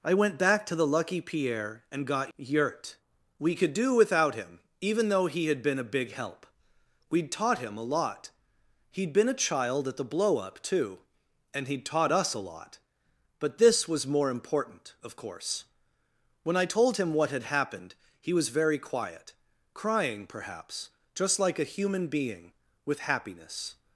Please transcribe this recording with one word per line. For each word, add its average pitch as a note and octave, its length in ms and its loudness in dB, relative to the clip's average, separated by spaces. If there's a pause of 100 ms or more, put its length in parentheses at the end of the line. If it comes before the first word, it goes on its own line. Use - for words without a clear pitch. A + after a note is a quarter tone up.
I F3 120 2
went G3 240 2
back G#3 260 4
to F3 100 -6
the D#3+ 120 4
Lucky E3 340 0
Pierre A#2 680 -4
and C3+ 160 -6
got C3+ 280 -2
Yurt. C#3 600 -2 (420)
We E3 160 0
could E3 200 0
do B3+ 200 2
without E3+ 400 6
him, F2 260 -10 (220)
even G#3+ 280 2
though F#3+ 180 4
he D#3+ 180 -2
had D3 160 0
been C3+ 160 0
a A#2+ 180 -6
big B2+ 180 -2
help. A2 340 -10 (640)
We'd D#3+ 200 0
taught A3+ 280 0
him G#2+ 180 -8
a A2+ 60 -8
lot C3 460 -2 (640)
he'd F#3 200 -4
been G#3+ 160 4
a C4 140 -2
child C3 440 0
at B2+ 80 -4
the C#3+ 80 -4
blow E3 340 2
up, F#2+ 240 -8
too A#2 380 -2 (540)
and C#3 140 -4
he'd C3+ 180 -4
taught D#3 280 2
us F#3 200 2
a A#2 60 -4
lot. E2 380 -14 (640)
But D3 160 -2
this A3+ 280 8
was D3 220 -2
more C#3+ 220 2
important, B2 640 -4 (100)
of A#2 140 -14
course. - 480 -8 (760)
When E3+ 120 0
I F#3 80 4
told A3 320 4
him F3 180 0
what D3+ 160 4
had C3+ 140 -4
happened, G2 500 -2 (280)
he E3 120 -4
was E3 140 2
very D3+ 320 0
quiet; G2+ 540 -8 (400)
crying, D3 540 -2
perhaps, - 640 -12 (220)
just F#3 260 0
like F#3 200 2
a D3+ 120 -2
human G3 360 -2
being, A#2 460 -4 (320)
with C#3+ 160 -2
happiness. G2 720 -6 (200)